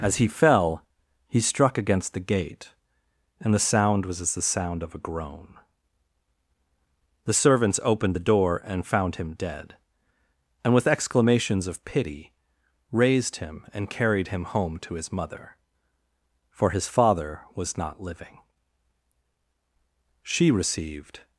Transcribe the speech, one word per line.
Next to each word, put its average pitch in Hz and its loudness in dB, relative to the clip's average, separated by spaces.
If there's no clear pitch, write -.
As 101 2
he 117 4
fell 101 4
he 120 2
struck 131 2
against 101 0
the 92 -8
gate, - -4
and 110 0
the 104 2
sound 104 2
was 90 -6
as 87 -4
the - -6
sound 87 -4
of 82 -12
a 82 -14
groan. 80 -10
The 110 0
servants 120 4
opened 107 0
the 90 -4
door 92 2
and 92 -6
found 92 -2
him 80 -8
dead, 78 -10
and 117 2
with 123 4
exclamations 117 2
of - -10
pity 76 -6
raised 123 2
him 80 -12
and 101 -6
carried 104 0
him 90 -4
home 82 -2
to - -10
his 80 -10
mother, - -8
for 95 0
his 98 -4
father 85 2
was - -8
not 80 -8
living. - -14
She - 2
received 80 -4